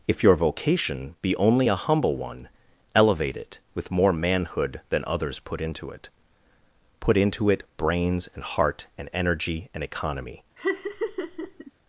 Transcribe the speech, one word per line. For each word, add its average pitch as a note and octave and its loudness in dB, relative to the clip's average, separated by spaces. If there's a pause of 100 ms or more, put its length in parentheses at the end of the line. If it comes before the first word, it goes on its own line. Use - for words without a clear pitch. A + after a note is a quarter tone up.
If - 0
your F#2+ 10
vocation D2+ -2
be F#2 0
only A#2+ 4
a G2+ 2
humble A#2+ 0
one, - -10 (480)
elevate D#2+ 4
it - -14 (120)
with - -6
more F#2 4
manhood E2 -2 (100)
than D2+ 0
others D#2 -4
put D#2 -10
into D#2+ -8
it. - -18 (920)
Put G#2+ 4
into G2+ 4
it G2 2 (140)
brains F2 0
and - -10
heart - 0 (100)
and C#2+ -12
energy F2 -2
and D#2 -8
economy. C2 -8 (1500)